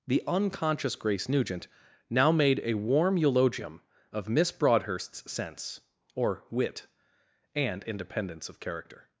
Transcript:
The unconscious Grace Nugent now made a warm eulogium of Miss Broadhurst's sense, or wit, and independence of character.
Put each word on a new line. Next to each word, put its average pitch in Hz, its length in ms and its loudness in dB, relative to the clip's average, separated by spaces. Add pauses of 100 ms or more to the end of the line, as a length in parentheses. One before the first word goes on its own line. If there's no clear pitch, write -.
The 131 200 2
unconscious 156 680 -2
Grace 104 340 -2
Nugent 117 380 0 (420)
now 131 220 4
made 143 320 4
a 113 100 0
warm 139 440 2
eulogium 123 640 2 (300)
of 101 160 -4
Miss 139 240 2
Broadhurst's 98 800 0
sense, - 500 -8 (340)
or 110 360 -2
wit, 120 360 -4 (680)
and 107 300 -2
independence 98 640 -6
of 90 100 -18
character. - 480 -10 (120)